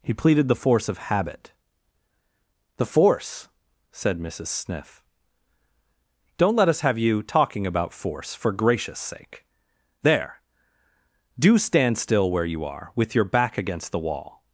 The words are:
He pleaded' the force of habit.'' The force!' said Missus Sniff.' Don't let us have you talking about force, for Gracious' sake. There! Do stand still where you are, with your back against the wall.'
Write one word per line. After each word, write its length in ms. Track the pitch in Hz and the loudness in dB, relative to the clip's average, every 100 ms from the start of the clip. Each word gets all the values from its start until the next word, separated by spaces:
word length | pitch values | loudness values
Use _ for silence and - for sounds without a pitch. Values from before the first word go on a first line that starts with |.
He 120 | - | -6
pleaded' 340 | 107 165 151 135 | 0 4 4 4
the 140 | 139 | 2
force 280 | 135 117 - | 2 2 0
of 220 | 95 - | -8 -4
habit.'' 420 | 104 85 - - _ _ _ _ _ _ _ _ _ _ _ _ - | -2 -2 -10 -20 _ _ _ _ _ _ _ _ _ _ _ _ -6
The 80 | 120 | 0
force!' 640 | 151 196 - - - - _ _ _ _ | 4 4 2 -6 -16 -20 _ _ _ _
said 280 | - 107 85 | -4 -4 -2
Missus 300 | 82 - 82 | -6 -10 -10
Sniff.' 540 | - - 82 - _ _ _ _ _ _ _ _ _ _ _ _ _ _ - | -10 -8 -10 -10 _ _ _ _ _ _ _ _ _ _ _ _ _ _ 0
Don't 180 | 180 233 | 2 4
let 140 | 185 | 2
us 100 | 151 | 2
have 180 | 143 113 | 0 2
you 240 | 113 107 | 2 0
talking 440 | - 156 143 - 95 | 0 2 2 -2 -2
about 260 | 85 85 | -2 -4
force, 420 | - 95 73 - | -6 -8 -8 -12
for 200 | - 113 | -4 -4
Gracious' 460 | 98 110 120 - - | 2 2 2 -4 -12
sake. 460 | - - - - _ _ _ _ _ _ | -14 -16 -20 -20 _ _ _ _ _ _
There! 380 | 147 135 67 - _ _ _ _ _ _ _ _ _ - | 2 2 -2 -14 _ _ _ _ _ _ _ _ _ 2
Do 200 | 165 226 | 4 4
stand 400 | - 160 127 110 | 2 2 2 0
still 340 | - 110 92 | 0 0 2
where 140 | 87 85 | 0 -2
you 180 | 80 | -4
are, 280 | 73 71 85 - | -6 -10 -8 -4
with 180 | 113 | 0
your 120 | 120 98 | 0 0
back 320 | 120 120 - | 0 0 -4
against 340 | 92 85 - | -6 -8 -6
the 80 | 85 | -6
wall.' 440 | 80 71 - _ _ | -4 -8 -10 _ _